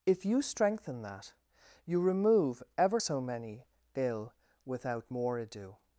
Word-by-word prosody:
If 190 +1 +4
you 235 +7 +3
strengthen 210 - -1
that, 100 -1 -12 0.5
you 175 +1 +1
remove 185 - +4
ever 205 +6 +4
so 160 -11 0
many 120 -2 -7 0.3
ill 120 -4 -3 0.3
without 125 -2 -5
more 125 -1 -2
ado. 105 -3 -11
130 Hz, 130 wpm, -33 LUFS, 115-190 Hz, 0.5 s, If